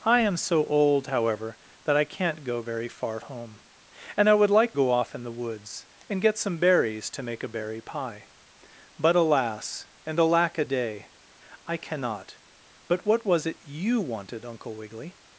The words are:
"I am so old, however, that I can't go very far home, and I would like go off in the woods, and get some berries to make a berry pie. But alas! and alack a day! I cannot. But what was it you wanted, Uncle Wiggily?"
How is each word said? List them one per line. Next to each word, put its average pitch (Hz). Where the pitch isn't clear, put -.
"I 240
am 208
so 160
old, 147
however, 113
that 147
I 151
can't 165
go 120
very 117
far 113
home, 117
and 208
I 214
would 208
like 220
go 131
off 123
in 123
the 120
woods, 113
and 190
get 214
some 175
berries 147
to -
make 120
a 123
berry 110
pie. 117
But 170
alas! 139
and 156
alack 165
a 151
day! 123
I 170
cannot. 123
But 175
what 220
was 170
it 165
you 185
wanted, 113
Uncle 113
Wiggily?" 110